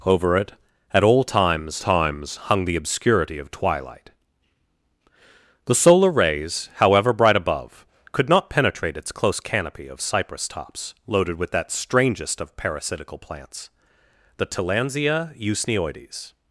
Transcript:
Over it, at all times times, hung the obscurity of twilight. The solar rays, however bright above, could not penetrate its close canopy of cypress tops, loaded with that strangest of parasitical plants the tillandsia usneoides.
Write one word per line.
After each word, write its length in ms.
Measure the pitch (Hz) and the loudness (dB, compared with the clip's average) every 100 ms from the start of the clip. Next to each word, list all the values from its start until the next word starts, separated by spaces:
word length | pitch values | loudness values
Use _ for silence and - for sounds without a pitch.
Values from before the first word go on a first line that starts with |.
Over 320 | 95 95 90 90 | 2 2 4 0
it, 160 | 104 - _ _ _ | 0 -12 _ _ _
at 100 | 98 | 4
all 200 | 104 127 | 6 4
times 580 | 131 110 90 78 78 | 2 0 2 0 -4
times, 600 | - - 90 78 73 73 - | -6 0 2 2 -2 -10 -14
hung 280 | - 101 | -2 0
the 120 | 90 82 | 0 -4
obscurity 640 | 80 - 120 107 78 76 | -4 -2 2 2 0 -8
of 120 | 69 | -12
twilight. 600 | - 95 73 64 60 - _ _ _ _ _ _ _ _ _ _ _ _ _ _ _ - | -4 -2 -2 -8 -18 -20 _ _ _ _ _ _ _ _ _ _ _ _ _ _ _ -2
The 80 | |
solar 360 | 123 170 175 190 | 4 8 8 6
rays, 600 | 143 85 76 80 - - - | 4 2 0 -6 -10 -12 2
however 360 | 104 98 113 | 6 6 4
bright 240 | 110 113 101 | 4 6 6
above, 500 | 87 73 60 - _ _ _ | 0 -4 -8 -20 _ _ _
could 160 | - 131 | -4 2
not 200 | 185 - | 2 2
penetrate 480 | - 120 - 85 78 | 0 0 0 -6 -6
its 160 | - | -12
close 280 | - 107 - | -2 -2 -2
canopy 480 | - 110 80 - 67 | -4 -6 -6 -12 -18
of 120 | 67 | -10
cypress 480 | - 101 - 69 - | -4 -4 -4 -8 -10
tops, 460 | - 65 - - - - | -10 -14 -14 -16 -16 -8
loaded 320 | 101 87 82 | -4 -4 -6
with 120 | 87 | -4
that 200 | 87 80 | -4 -6
strangest 720 | - - 127 131 95 76 - | -10 -2 0 0 -4 -8 -8
of 160 | 80 - | -10 -8
parasitical 600 | 92 76 - 80 76 - | -8 -6 -8 -10 -12 -18
plants 520 | - 78 - - - _ _ _ _ _ _ - | -14 -16 -16 -18 -20 _ _ _ _ _ _ -8
the 80 | 95 | -6
tillandsia 840 | - 90 104 135 139 147 160 165 135 | -4 -2 -2 -2 -2 -2 -2 -6 -8
usneoides. 920 | 107 104 - 107 80 67 - - - _ _ | -4 -4 -2 -2 -2 -8 -16 -18 -18 _ _